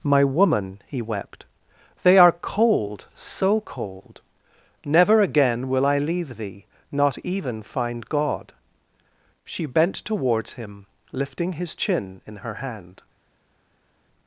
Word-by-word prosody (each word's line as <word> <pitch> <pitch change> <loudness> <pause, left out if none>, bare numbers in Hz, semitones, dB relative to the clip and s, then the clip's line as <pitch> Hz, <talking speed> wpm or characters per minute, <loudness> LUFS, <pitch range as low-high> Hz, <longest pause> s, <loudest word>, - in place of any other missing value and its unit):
"My 140 -1 +4
Woman," 135 - +2
he 130 - -5
wept, 110 -3 -7 0.6
"they 185 +1 +7
are 175 -1 +10
cold 170 - 0
so 205 +3 0
cold. 100 - -10 0.6
Never 180 +9 +6
again 130 - +2
will 130 +1 +1
I 140 0 +3
leave 160 -2 -3
thee, 100 -2 -9 0.2
not 145 -2 +1
even 135 - -4
find 120 0 -4
God." 150 -1 -2 0.9
She 165 - -5
bent 160 +6 +2
towards 130 - -1
him, 100 -5 -12 0.3
lifting 140 +7 -3
his 175 0 -5
chin 95 -1 -2
in 105 -1 -12
her 115 +1 -7
hand. 105 -9 -10
135 Hz, 120 wpm, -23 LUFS, 110-170 Hz, 0.9 s, are